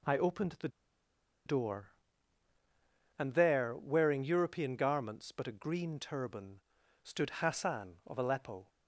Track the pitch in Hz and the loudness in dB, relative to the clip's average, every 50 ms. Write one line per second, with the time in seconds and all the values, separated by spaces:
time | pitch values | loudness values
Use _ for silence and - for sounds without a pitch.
0 | - 151 139 139 180 180 180 - 208 85 - _ - - - _ _ _ _ _ | 2 2 2 4 2 0 0 0 -4 -4 -4 _ -8 -8 -8 _ _ _ _ _
1 | _ _ _ _ _ _ _ _ _ - 147 131 120 107 98 101 98 - _ _ | _ _ _ _ _ _ _ _ _ 0 0 0 2 0 -2 -4 -6 -12 _ _
2 | _ _ _ _ _ _ _ _ _ _ _ _ _ _ _ _ _ _ _ _ | _ _ _ _ _ _ _ _ _ _ _ _ _ _ _ _ _ _ _ _
3 | _ _ _ - 147 135 123 165 170 165 147 135 123 117 120 - - 143 143 160 | _ _ _ -4 -4 2 6 6 6 8 6 4 2 0 -2 -6 -4 2 4 4
4 | 160 151 143 135 135 143 170 175 175 165 - 180 151 131 127 117 135 135 147 147 | 6 6 4 2 2 2 2 2 2 0 0 -4 -2 -2 0 2 2 2 2 0
5 | 120 107 107 - - - - - 127 127 110 98 - 151 165 175 175 165 156 143 | -2 -4 -8 -10 -14 -12 -8 -8 -8 -8 -8 -8 -6 -4 -4 -2 -2 -4 -6 -8
6 | - - 156 139 127 120 - 104 98 98 98 101 _ _ _ _ _ _ _ _ | -8 -6 -4 -4 -4 -4 -6 -10 -10 -12 -16 -20 _ _ _ _ _ _ _ _
7 | _ - - - 147 135 - - 165 165 - - - 185 147 110 98 92 87 85 | _ -10 -2 -2 -2 -2 -2 0 0 0 0 0 -2 -2 -2 -2 -6 -10 -14 -18
8 | _ - - 123 127 123 135 131 - - 107 92 95 _ _ _ _ | _ -8 -4 -2 0 0 0 -2 -2 -10 -12 -12 -14 _ _ _ _